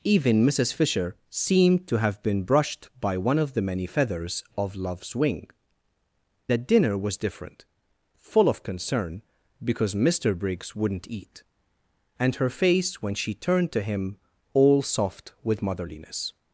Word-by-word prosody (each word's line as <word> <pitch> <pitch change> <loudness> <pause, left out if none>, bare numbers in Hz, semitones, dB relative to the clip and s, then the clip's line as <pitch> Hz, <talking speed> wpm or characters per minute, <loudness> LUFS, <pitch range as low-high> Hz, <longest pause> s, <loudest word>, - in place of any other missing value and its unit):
Even 125 - +4
Missus 130 -2 +3
Fisher 95 - 0
seemed 180 -1 +4
to 165 - 0
have 105 -2 -1
been 100 -2 0
brushed 145 +10 +1
by 100 -5 -1
one 125 +10 +2
of 150 -3 0
the 115 - 0
many 95 -2 -3
feathers 90 -5 -2
of 100 -1 -3
Love's 90 +3 -7
wing, 145 +1 0 1.0
at 120 0 +1
dinner 170 - +4
was 100 0 -2
different, - - -8 0.5
full - - +3
of - - 0
concern 95 0 -4 0.4
because 110 -4 -1
Mister 125 +1 +2
Briggs 95 +1 -6
wouldn't 100 -3 -3
eat, 105 -5 -12 0.7
and 125 0 +1
her 130 - +1
face 185 +6 +2
when 100 -1 -4
she 105 +1 -2
turned 180 - 0
to 115 - 0
him 100 -2 -4 0.4
all 140 +1 +7
soft 100 -7 -3
with 110 -2 -1
motherliness. 90 -6 -5
110 Hz, 150 wpm, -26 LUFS, 95-140 Hz, 1.0 s, all